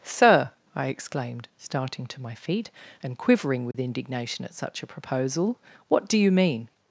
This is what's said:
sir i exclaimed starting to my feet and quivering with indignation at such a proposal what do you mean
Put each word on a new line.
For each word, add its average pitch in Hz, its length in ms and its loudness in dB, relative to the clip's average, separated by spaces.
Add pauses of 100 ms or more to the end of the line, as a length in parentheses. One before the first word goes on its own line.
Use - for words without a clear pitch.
sir 170 460 6 (260)
i 135 120 -2
exclaimed 120 600 -8 (100)
starting 131 500 -6
to - 140 -14
my 117 120 -10
feet 196 380 -6 (320)
and 127 140 -8
quivering 135 480 2
with 120 140 -6
indignation 123 680 -6
at - 100 -14
such - 260 -8
a - 60 -12
proposal 143 720 -2 (300)
what - 180 2
do 220 100 2
you 202 140 6
mean 160 380 2 (200)